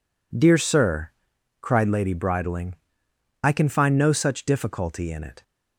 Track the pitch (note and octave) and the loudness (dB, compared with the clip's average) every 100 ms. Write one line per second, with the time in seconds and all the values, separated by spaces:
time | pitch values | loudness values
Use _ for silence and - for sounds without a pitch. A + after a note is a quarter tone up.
0 | _ _ _ A#2 E3 E3 - D#3 G#2+ D#2 | _ _ _ 2 4 4 2 2 2 -2
1 | D#2+ _ _ _ _ _ - A#2+ G#2+ G#2 | -8 _ _ _ _ _ 0 2 2 0
2 | F#2+ F2 F#2+ F2+ F2 F2 F2+ - _ _ | -2 -2 -2 -2 -4 -6 -8 -12 _ _
3 | _ _ _ _ C#3+ D3 D3+ - C#3+ C#3 | _ _ _ _ -2 0 0 2 2 4
4 | D3+ D3 D3 A#2+ - C#3 A2+ - F2 - | 2 2 -2 -4 -2 -2 -2 -4 -6 -4
5 | F2 D#2 D2 - _ _ _ | -8 -8 -12 -16 _ _ _